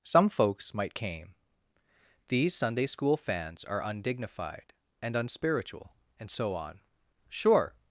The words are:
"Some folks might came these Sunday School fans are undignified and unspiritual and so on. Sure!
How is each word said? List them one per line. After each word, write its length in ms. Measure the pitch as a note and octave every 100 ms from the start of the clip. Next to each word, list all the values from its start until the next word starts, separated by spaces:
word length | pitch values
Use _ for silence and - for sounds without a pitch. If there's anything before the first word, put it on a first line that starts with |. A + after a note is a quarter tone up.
"Some 260 | - E3 G3+
folks 440 | - G#2+ G2 -
might 200 | G#2 G2
came 420 | - G#2 E2 E2+ _ _ _ _ _ _ _ _ _ _
these 240 | B2+ E3
Sunday 300 | - A#2 A#2
School 320 | C3+ - C#3 D3+
fans 480 | - F2+ D#2+ E2
are 180 | - G2+
undignified 880 | G#2+ G#2 A2 B2 G#2+ - E2 - - _ _ _
and 160 | A#2 A#2
unspiritual 760 | B2 - D#3+ D3+ - - - _ _ _
and 140 | G#2+
so 240 | - A2
on. 240 | F2+ D#2 F#2 _ _ _ _ _
Sure! 480 | - G#3+ G3+ E2 - _